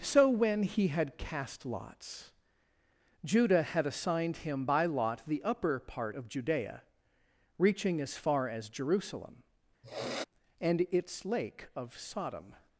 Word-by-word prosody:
So 280 -2 +8
when 220 -4 +3
he 200 +1 +2
had 155 -4 -1
cast - - -7
lots, - - -9 0.9
Judah 210 -6 +6
had 160 0 0
assigned 165 +3 -1
him 140 -5 -4
by 145 +4 +4
lot 115 -8 0
the 150 -1 -1
upper 195 - 0
part 120 -3 -6
of 130 -5 -10
Judea, 145 +6 -2 0.7
reaching 195 -2 +3
as 140 -1 -4
far 145 -4 +1
as 110 -2 -7
Jerusalem, 145 - -3 1.2
and 170 +1 +2
its 180 0 -1
Lake 235 +5 -4
of 125 -3 -9
Sodom. - - -8
165 Hz, 125 wpm, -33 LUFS, 135-190 Hz, 1.2 s, So